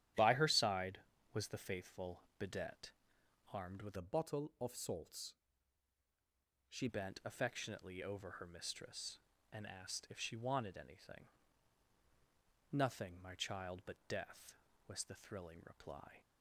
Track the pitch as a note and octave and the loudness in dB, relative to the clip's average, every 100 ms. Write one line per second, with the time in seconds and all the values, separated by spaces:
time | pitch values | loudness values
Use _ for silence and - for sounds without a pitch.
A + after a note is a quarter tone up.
0 | _ - A2 C3 D#3 - A2 F#2 F#2 F#2+ | _ 10 10 12 8 8 6 4 0 -4
1 | - _ _ G#2+ - G#2 - F#2 - - | -16 _ _ -2 -2 -6 -2 -2 -2 -4
2 | F2+ F2 - _ G2+ F#2+ D#2 - - _ | -4 -4 -14 _ -2 0 -2 -4 -14 _
3 | _ _ _ _ - G#2 F2+ G2 G#2 G2 | _ _ _ _ -6 -4 -4 -6 -4 -6
4 | F2+ D#3+ D#3 C#3+ D3+ _ B2 - - F2+ | 2 2 2 0 -2 _ -4 -2 -2 -2
5 | D2 - - - _ _ _ _ _ _ | -4 -8 -8 -10 _ _ _ _ _ _
6 | _ _ _ _ _ _ _ - B2 G#2+ | _ _ _ _ _ _ _ -2 0 2
7 | F#2+ - - - B2 - - G#2 F#2 F#2 | -2 -4 -8 0 0 0 -4 -6 -6 -4
8 | E2+ G2+ F#2 - F2 E2+ - - - - | -4 -4 -6 -8 -10 -6 -6 -6 -8 -8
9 | - - _ _ _ A2 G2+ F#2 F#2 - | -8 -10 _ _ _ -8 -8 -8 -6 -6
10 | - B2 - A2+ B2 C3+ G#2+ E2+ C2+ - | -6 -4 -4 0 2 2 0 -6 -12 -14
11 | - - - _ _ _ _ _ _ _ | -14 -14 -16 _ _ _ _ _ _ _
12 | _ - _ _ _ _ _ C#3+ C3 - | _ -20 _ _ _ _ _ 4 4 2
13 | G2 F2 F#2 F#2 - G2 F#2 F#2 - - | -6 -6 -12 -6 -4 -2 -2 -4 -6 -10
14 | _ G2+ F2+ - - - _ _ - G2+ | _ -2 -2 -12 -18 -20 _ _ -8 -6
15 | - G2+ - G2+ E2+ E2 - - - C#2+ | -6 -8 -6 -6 -6 -12 -14 -12 -8 -8
16 | - - _ _ | -10 -16 _ _